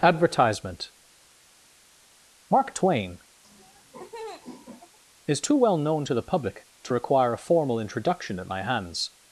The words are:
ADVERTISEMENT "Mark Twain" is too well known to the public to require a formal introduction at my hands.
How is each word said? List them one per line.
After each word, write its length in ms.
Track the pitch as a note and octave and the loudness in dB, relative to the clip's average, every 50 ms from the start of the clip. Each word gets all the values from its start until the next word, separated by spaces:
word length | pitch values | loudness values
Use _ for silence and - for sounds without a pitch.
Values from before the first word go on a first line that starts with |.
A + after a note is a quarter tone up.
| - | 6
ADVERTISEMENT 880 | E3+ F3 D#3+ E3+ E3 - - B2+ A2+ G#2 - - F#2+ F2 - - - - _ _ _ _ _ _ _ _ _ _ _ _ _ _ _ _ _ _ _ _ _ _ _ _ _ - _ _ _ _ _ | 4 6 6 2 2 4 4 4 4 2 0 -6 -10 -10 -10 -14 -16 -16 _ _ _ _ _ _ _ _ _ _ _ _ _ _ _ _ _ _ _ _ _ _ _ _ _ -20 _ _ _ _ _
"Mark 240 | F#3 G#3 G#3 - - | 2 2 2 0 -2
Twain" 460 | - - F#3+ E3 A#2 G2 F2+ F#2 - - _ _ _ _ - - - - - - - - - - C5+ F#4 - A4+ A4+ A4+ G#4+ F4+ D4+ - B3+ A3+ - - - - - - _ _ _ _ _ _ _ _ | 0 2 2 2 2 -2 -4 -12 -16 -20 _ _ _ _ -20 -20 -20 -20 -20 -20 -20 -20 -20 -20 -20 -18 -14 -12 -12 -12 -12 -12 -14 -16 -18 -18 -18 -20 -20 -20 -20 -20 _ _ _ _ _ _ _ _
is 160 | - D3 C#3 | -4 -4 -4
too 160 | - - D4 | 0 0 2
well 200 | C#4+ A#3+ A3 F#3 | 4 4 4 4
known 280 | D#3 D3 D3+ D#3+ D3+ C#3+ | 2 2 0 0 -2 0
to 100 | - C3+ | 0 -2
the 80 | A#2 | -2
public 460 | G#2+ - - F3+ A#2+ F#2+ - - - _ _ _ - | 0 0 -4 -2 -2 -4 -8 -8 -20 _ _ _ -6
to 100 | - | -2
require 400 | C3 B2 - - C#3 C3 B2+ A#2+ | -2 -2 0 2 4 4 4 2
a 60 | A#2 | 0
formal 420 | - - - E3+ E3 D3+ C3+ A#2+ A2+ | -4 0 2 2 2 4 0 -2 -2
introduction 640 | A2 G2+ - A#2+ G#2+ - - - - - G2+ F2+ | -4 -4 -6 -2 -2 -2 -2 -2 -6 -8 -8 -8
at 80 | F#2 F#2 | -6 -6
my 140 | F#2+ F#2+ | -6 -6
hands. 500 | F#2+ A#2 B2+ A2+ F#2+ E2+ E2+ - - - - _ _ _ | -4 -2 -4 -4 -4 -6 -8 -8 -8 -8 -10 _ _ _